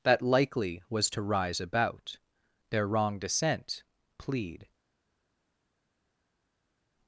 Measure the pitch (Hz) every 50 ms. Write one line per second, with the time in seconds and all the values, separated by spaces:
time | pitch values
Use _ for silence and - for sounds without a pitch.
0 | _ 127 123 - 123 123 123 131 143 139 - 131 104 90 85 87 - _ 113 110
1 | 104 - - 113 104 101 104 95 92 87 87 - 92 85 - 117 117 95 - -
2 | _ - - - _ _ _ _ _ _ _ _ _ _ - 110 104 101 110 110
3 | 107 104 101 98 98 95 - - 160 160 131 - - - - - _ _ _ _
4 | _ _ _ - - - 139 127 101 85 78 - - _ _ _ _ _ _ _
5 | _ _ _ _ _ _ _ _ _ _ _ _ _ _ _ _ _ _ _ _
6 | _ _ _ _ _ _ _ _ _ _ _ _ _ _ _ _ _ _ _ _
7 | _